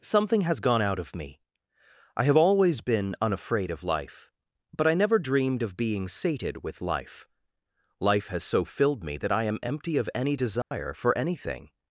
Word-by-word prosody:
Something 210 0 +3
has 170 - 0
gone 115 +1 +3
out 100 -2 0
of 90 -2 -8
me. 70 -5 -10 0.8
I - - +2
have 145 +2 +4
always 175 - +5
been 100 -6 -1
unafraid 105 -2 -1
of 85 -1 -7
life, 80 -4 -5 0.4
but 155 - +2
I 160 - +5
never 210 +4 +4
dreamed 130 -4 0
of 105 -6 -4
being 105 -5 -2
sated 145 - -2
with - - -9
life. - - -5 0.7
Life 100 +1 +2
has 85 -3 -3
so - - +1
filled 140 -7 0
me 75 -2 -6
that - - -3
I 115 - +2
am 110 0 -2
empty 145 +5 -3
of - - 0
any 140 +3 0
desire 125 -2 -3
for 120 - +2
anything. 175 -1 -4
120 Hz, 180 wpm, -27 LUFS, 100-155 Hz, 0.8 s, always